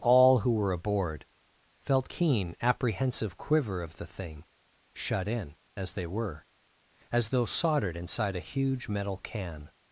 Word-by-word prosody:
All 130 +1 +8
who 120 +3 +2
were 105 -3 +1
aboard 90 -4 -2 0.5
felt 135 -2 0
keen, 110 - 0
apprehensive 120 -2 0
quiver 125 - 0
of 80 -2 -9
the - - -8
thing, 80 -5 -10 0.5
shut 95 0 -1
in, 105 -10 -4 0.2
as 95 -2 -3
they 90 -3 -4
were, 95 -5 -5 0.7
as 120 -2 +4
though 125 -1 +2
soldered 145 - +3
inside 95 +3 +1
a 90 - -3
huge 135 +2 -2
metal 100 -2 -3
can. 85 -10 -8
105 Hz, 145 wpm, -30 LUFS, 90-125 Hz, 0.7 s, All